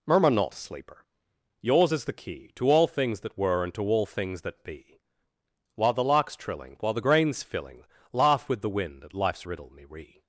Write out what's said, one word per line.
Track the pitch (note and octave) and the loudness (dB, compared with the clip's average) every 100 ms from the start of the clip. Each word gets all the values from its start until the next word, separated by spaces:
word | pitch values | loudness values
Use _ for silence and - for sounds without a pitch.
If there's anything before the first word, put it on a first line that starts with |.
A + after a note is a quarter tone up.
| - | 4
Murmur | F3 D#3+ | 4 6
not, | A2+ F2+ | 4 0
sleeper! | - - D2 - - _ _ _ _ _ _ | -4 -12 -14 -14 -20 _ _ _ _ _ _
Yours | A2+ D3 E3+ | 2 4 4
is | D3+ | 2
the | - | -4
key | - - D2 - | -10 -12 -14 -16
To | - B2 | -2 2
all | D3+ E3 | 4 4
things | - B2+ G#2 | 0 -4 -4
that | A2 - | -8 -2
were | F#2+ F2+ | 0 0
and | F2+ | -2
To | A2 | -4
all | G2+ A2 | 0 0
things | G2+ - F#2+ F#2 | -2 -6 -6 -6
that | F#2+ _ | -10 _
be | - D2 _ _ _ _ _ _ _ _ _ | -16 -16 _ _ _ _ _ _ _ _ _
While | - A2+ | 0 0
the | A#2+ | 2
lark's | B2+ D3 D3 | 2 2 0
trilling, | - - D#2 C2 C2+ | -10 -10 -10 -12 -6
While | G#2+ | -4
the | A2 | -2
grain's | A#2 D#3 D#3 B2+ | 2 2 2 -4
filling, | - F2+ C2+ B1 _ _ _ | -8 -8 -8 -18 _ _ _
Laugh | B2 D3 C#3 - | 0 2 2 0
with | A#2 | -4
the | G#2+ | -2
wind | G2+ E2+ C#2 | -4 -4 -8
At | D#2 | -12
Life's | F#2+ F#2+ - | -2 -2 -2
Riddle | F2 E2 C#2 | -10 -10 -12
me | D2 | -20
ree! | C#2+ D#2 D#2 _ | -18 -16 -18 _